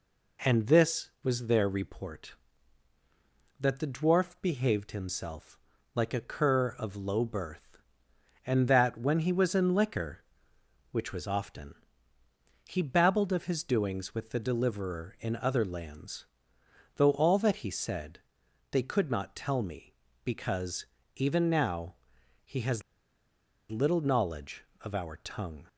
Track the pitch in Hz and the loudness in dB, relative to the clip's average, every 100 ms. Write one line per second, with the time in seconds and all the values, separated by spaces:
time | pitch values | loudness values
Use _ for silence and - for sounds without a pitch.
0 | _ _ _ - 135 117 107 165 160 - | _ _ _ -4 2 2 6 6 6 -2
1 | - _ 131 120 113 113 101 98 92 - | -10 _ -4 -2 2 4 4 0 -4 -8
2 | 90 78 - - _ _ _ _ _ _ | -12 -12 -18 -20 _ _ _ _ _ _
3 | _ _ _ _ _ _ 135 131 147 123 | _ _ _ _ _ _ -2 -2 -6 0
4 | 156 170 180 - 185 131 127 107 101 104 | 4 4 2 -4 -4 0 2 2 0 -8
5 | 92 - 85 78 - - _ _ _ - | -6 -6 -6 -8 -14 -20 _ _ _ -2
6 | 117 123 - - 147 131 123 - 107 101 | 0 -2 -6 0 2 4 2 -4 -8 -6
7 | 98 104 120 104 80 76 _ - _ _ | -2 0 0 -2 -6 -12 _ -20 _ _
8 | _ _ _ _ - 131 127 131 123 120 | _ _ _ _ 0 2 6 6 4 0
9 | 123 160 165 180 185 190 180 185 208 - | 0 0 0 2 2 2 2 2 0 0
10 | 80 85 _ _ _ _ _ _ _ 117 | -4 -8 _ _ _ _ _ _ _ -4
11 | - 92 101 101 98 80 73 - _ _ | -4 -8 -2 -4 -4 -12 -16 -18 _ _
12 | _ _ _ _ _ _ - 185 151 175 | _ _ _ _ _ _ -6 -4 0 4
13 | 175 190 196 185 - 165 - 117 101 95 | 4 4 0 -2 -2 -6 0 0 2 -2
14 | - 113 - 120 113 120 123 101 95 85 | -6 -8 -4 -4 -2 0 0 -2 -6 -6
15 | 85 - 113 113 - 127 98 87 82 76 | -10 -8 -6 -2 0 0 0 -4 -8 -12
16 | - - - _ _ _ _ _ _ - | -14 -16 -16 _ _ _ _ _ _ 2
17 | 143 143 160 196 214 - 104 - - 90 | 2 4 4 4 2 0 -6 -6 -4 -6
18 | 76 82 _ _ _ _ _ 139 131 - | -6 -16 _ _ _ _ _ -2 0 -2
19 | 160 113 95 - - 135 95 73 - _ | 0 -2 -4 -8 -2 -2 -2 -6 -16 _
20 | _ _ - 117 - 95 92 - - _ | _ _ -6 -4 -2 -2 -2 -6 -12 _
21 | _ - 135 170 170 160 117 87 87 - | _ -2 0 2 2 2 2 -2 -8 -14
22 | _ _ _ _ _ - 113 113 - _ | _ _ _ _ _ -6 -4 -4 -8 _
23 | _ _ _ _ _ _ - 110 147 175 | _ _ _ _ _ _ -10 -2 0 2
24 | 143 127 92 76 73 - _ _ 107 98 | 2 2 2 -4 -10 -16 _ _ -6 -6
25 | 85 78 - - 90 76 - | -6 -10 -10 -8 -8 -8 -16